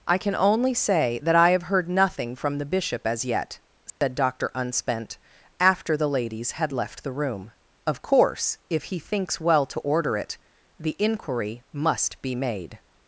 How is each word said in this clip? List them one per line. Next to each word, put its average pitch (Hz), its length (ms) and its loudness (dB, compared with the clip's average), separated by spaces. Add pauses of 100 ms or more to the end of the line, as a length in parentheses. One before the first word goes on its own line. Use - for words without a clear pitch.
"I 180 100 2
can 196 160 -2
only 233 400 2
say 143 480 2
that 160 140 2
I 170 140 6
have 180 140 2
heard 175 260 0
nothing 180 480 0
from 143 200 -2
the 143 80 -2
bishop 143 400 -4
as 113 200 -2
yet," 113 340 -4 (260)
said 131 300 -2
Doctor 127 400 0
Unspent, 123 600 -4 (420)
after 180 380 4
the 151 100 2
ladies 117 440 -2
had 156 200 -2
left 120 320 -4
the 135 80 -6
room. 120 400 -4 (340)
"Of 151 160 -2
course, - 580 2 (100)
if 160 160 0
he 185 140 -6
thinks 196 420 -4
well 156 240 4
to - 160 -6
order 143 340 0
it, - 220 -6 (420)
the 156 200 -4
inquiry 123 640 -2 (100)
must 147 480 -2
be 131 120 -2
made." 110 460 -4 (300)